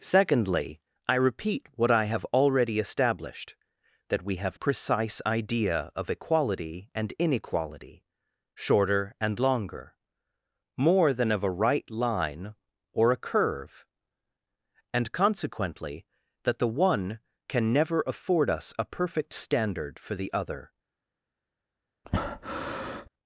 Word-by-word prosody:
Secondly, 120 - +3 0.3
I - - +5
repeat 130 - +1
what 120 +1 +3
I 110 -2 +5
have 110 -1 -2
already 130 -4 +4
established, 110 - -1 0.5
that - - 0
we 95 0 -3
have 95 0 -4
precise 110 -5 +1
idea 110 0 0
of - - -4
equality 95 - -1
and 110 -1 -3
inequality, 110 - -2 0.5
shorter 100 0 +2
and 110 +1 -1
longer, 125 -6 -1 0.8
more 160 +1 +5
than 120 -3 +1
of 105 -2 0
a 95 -2 -1
right 115 +8 +2
line 105 -5 -2 0.4
or 115 +2 +5
a 125 - -7
curve; - - -1 1.1
and 120 -2 0
consequently 115 - -1 0.4
that 120 - 0
the 120 - +3
one 115 - +1 0.3
can 115 -3 +1
never 155 +4 +3
afford 170 -6 +1
us - - -1
a - - 0
perfect 165 -4 -3
standard 105 - 0
for 105 - -7
the 95 0 -5
other. - - -5
115 Hz, 115 wpm, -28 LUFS, 100-140 Hz, 1.1 s, I